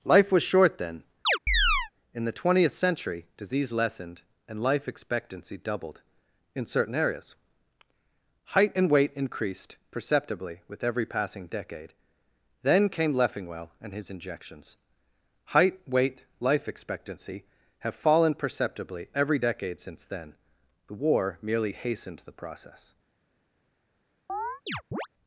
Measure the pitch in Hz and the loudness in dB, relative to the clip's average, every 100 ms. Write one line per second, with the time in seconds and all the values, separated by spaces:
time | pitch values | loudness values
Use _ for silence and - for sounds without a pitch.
0 | - 170 190 180 - 185 185 - 87 82 | 8 6 8 2 6 6 6 4 -8 -8
1 | - _ - - - - 1077 1077 906 _ | -16 _ -2 0 2 4 4 2 -2 _
2 | _ 117 117 - 175 185 160 - 185 175 | _ -4 -4 0 4 6 4 2 0 0
3 | - 85 - - 95 135 131 113 113 - | -4 -8 -10 -14 -4 -2 -2 0 -2 -4
4 | 85 87 _ _ - 107 123 143 - - | -12 -14 _ _ -12 -4 0 0 -4 -12
5 | - 120 - 92 - 101 107 107 80 - | -4 -4 -4 -14 -12 -8 -6 -6 -8 -14
6 | _ _ _ _ _ 135 113 139 107 131 | _ _ _ _ _ -8 -2 0 0 0
7 | 147 80 - - _ _ _ _ _ _ | -2 -4 -12 -20 _ _ _ _ _ _
8 | _ _ _ _ - 185 208 190 180 143 | _ _ _ _ 0 2 4 2 4 4
9 | 143 - 135 - 104 92 - - _ 120 | 2 -2 -6 -4 -6 -6 -14 -18 _ -12
10 | - 147 - 98 92 85 - 104 120 117 | 0 0 0 -6 -6 -10 -14 -4 -2 -2
11 | 113 110 101 101 90 107 101 80 80 _ | -2 -4 -4 -6 -8 -8 -8 -14 -14 _
12 | _ _ _ _ _ _ 131 180 202 - | _ _ _ _ _ _ 2 4 4 2
13 | 160 131 120 101 87 82 85 _ 110 98 | 0 4 2 0 -10 -10 -12 _ -10 -10
14 | 104 95 92 85 - 76 - - _ _ | -10 -10 -10 -12 -12 -16 -18 -20 _ _
15 | _ _ _ _ - 147 185 - - 127 | _ _ _ _ 2 4 4 0 -2 2
16 | 135 135 _ _ 123 147 - - - 92 | 2 -2 _ _ 0 0 -2 -10 -8 -8
17 | - 87 - 98 _ _ _ _ 113 - | -8 -12 -10 -12 _ _ _ _ -6 0
18 | 156 160 160 147 131 - 120 - 90 90 | 4 4 4 0 -6 -2 -4 -4 -8 -8
19 | 87 143 143 143 120 110 95 87 - 82 | -6 -2 0 2 0 -2 -6 -8 -12 -14
20 | - 95 78 - _ _ _ _ _ 104 | -10 -10 -10 -18 _ _ _ _ _ -4
21 | 151 120 95 85 107 113 107 - 120 110 | 2 2 0 -4 -4 -2 -2 -4 -6 -6
22 | 98 85 - - 85 76 78 - - _ | -8 -14 -18 -14 -12 -12 -16 -20 -20 _
23 | _ _ _ _ _ _ _ _ _ _ | _ _ _ _ _ _ _ _ _ _
24 | _ _ - 403 480 539 - - _ - | _ _ -10 -6 -6 -8 -10 -12 _ -10
25 | - _ | -10 _